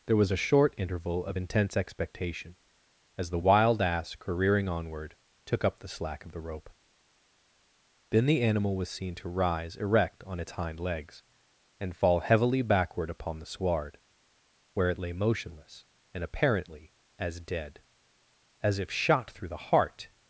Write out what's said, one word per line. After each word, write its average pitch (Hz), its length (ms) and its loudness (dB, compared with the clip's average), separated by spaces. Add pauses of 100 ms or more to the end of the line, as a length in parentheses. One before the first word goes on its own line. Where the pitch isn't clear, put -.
There 113 100 4
was 101 160 4
a 95 60 2
short 143 400 4
interval 87 480 -4
of 82 120 -4
intense 95 400 0
expectation, 90 800 -4 (640)
as 87 140 -6
the 87 80 -2
wild 104 440 6
ass, 85 320 -2
careering 98 540 2
onward, 80 480 -6 (280)
took - 200 -2
up - 160 0
the 92 80 -14
slack 76 360 -8
of 82 100 -16
the 85 80 -8
rope. 78 300 -10 (1400)
Then 113 160 4
the 143 160 2
animal 104 340 2
was 92 140 -4
seen 92 260 -8
to - 120 -12
rise 85 480 -2
erect 101 480 2
on 92 160 -8
its - 120 -6
hind 82 280 -6
legs, 85 440 -6 (560)
and 92 160 -6
fall - 240 4
heavily 123 420 2
backward 90 480 0
upon 80 300 -8
the 80 60 -14
sward 80 520 -4 (760)
where 90 160 2
it 87 80 -2
lay 87 160 -6
motionless, 87 720 -4 (260)
and 87 100 -8
apparently 85 680 -2 (260)
as 87 220 -6
dead, 80 400 -8 (800)
as 101 180 0
if 98 140 -6
shot - 380 0
through - 180 -12
the 80 200 -12
heart! - 420 0 (200)